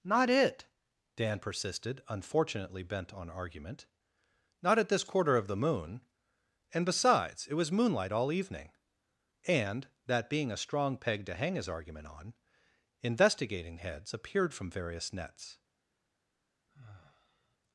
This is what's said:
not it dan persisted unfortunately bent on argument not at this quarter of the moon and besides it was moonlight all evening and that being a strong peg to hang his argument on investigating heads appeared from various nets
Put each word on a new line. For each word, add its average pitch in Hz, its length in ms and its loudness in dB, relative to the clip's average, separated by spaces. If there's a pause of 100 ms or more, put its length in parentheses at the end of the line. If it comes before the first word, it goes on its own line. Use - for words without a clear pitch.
not 240 280 4
it 262 340 4 (500)
dan 107 240 0
persisted 104 720 -6
unfortunately 98 760 -2
bent 92 280 -6
on 90 180 -10
argument 87 560 -10 (760)
not 202 160 4
at 202 100 2
this 196 160 2
quarter 156 320 4
of 104 120 2
the 98 100 -2
moon 110 480 -2 (680)
and 170 140 0
besides 180 600 2
it 147 80 -2
was 160 140 0
moonlight 156 420 2
all 123 200 2
evening 175 400 -4 (760)
and 123 420 2 (180)
that 120 240 0
being 147 200 0
a 98 80 -4
strong 143 380 -2
peg 104 300 -2
to 92 80 -6
hang 156 220 -2
his 95 120 -4
argument 80 400 -8
on 80 260 -16 (680)
investigating 110 760 2
heads 82 360 -8
appeared 175 400 -2
from 92 160 -6
various 85 420 -6
nets - 460 -12 (2250)